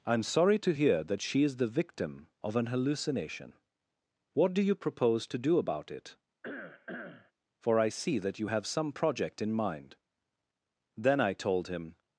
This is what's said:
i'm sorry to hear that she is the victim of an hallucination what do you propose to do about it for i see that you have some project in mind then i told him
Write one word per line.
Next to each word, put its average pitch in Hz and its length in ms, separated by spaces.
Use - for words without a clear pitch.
i'm 117 200
sorry 190 360
to 185 140
hear 127 320
that 98 160
she - 240
is 135 140
the 123 100
victim 85 600
of 107 140
an 120 120
hallucination 127 840
what 180 220
do 202 80
you 196 120
propose 117 540
to 131 100
do 151 200
about 78 340
it - 240
for 113 220
i 110 100
see 139 280
that 95 220
you 107 80
have 107 200
some 156 280
project 131 480
in 107 100
mind 85 460
then 135 240
i 101 140
told 92 340
him 85 300